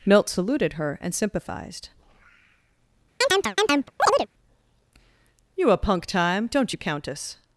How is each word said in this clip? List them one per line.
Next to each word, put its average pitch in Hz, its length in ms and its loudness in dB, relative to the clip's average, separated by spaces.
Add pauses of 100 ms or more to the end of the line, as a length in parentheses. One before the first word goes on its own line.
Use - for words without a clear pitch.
Milt 202 240 6
saluted 185 440 -2
her 151 280 -6
and 175 120 -6
sympathized: - 760 -8 (3750)
"You 349 160 4
a 180 60 6
punk 180 280 0
time, 180 400 0
don't 262 300 0
you, 165 40 -8
countess? - 600 -8 (200)